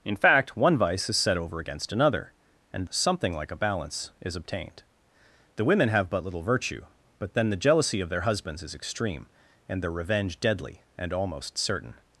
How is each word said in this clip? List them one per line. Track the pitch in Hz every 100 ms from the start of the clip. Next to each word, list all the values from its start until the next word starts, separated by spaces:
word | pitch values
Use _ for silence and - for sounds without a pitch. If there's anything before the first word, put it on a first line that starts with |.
In | -
fact, | 104 185 143 131 -
one | 151 147
vice | 90 95 -
is | 104
set | 107 90
over | 85 82
against | - 73 -
another; | 107 147 82 - _ _ _ _
and | 98 90
something | - 180 185 98
like | 80 76
a | 82
balance | 107 95 73 - - _
is | 92 85
obtained. | - 98 73 - _ _ _ _ _ _ _ -
The |
women | 113 202 127
have | 104 92
but | 95
little | 87 87
virtue, | 82 123 - 52 - _ _ _
but | 104
then | 120 110
the | 98
jealousy | 135 160 - 101
of | 87
their | 87
husbands | 104 104 - 76
is | 76
extreme, | 78 - - 113 73 - _ _ _ -
and | 95
their | 87
revenge | 85 85 107 98 85
deadly | 113 95 60 - _ -
and | 87
almost | 90 98 73 - -
certain. | - 92 60 - _ _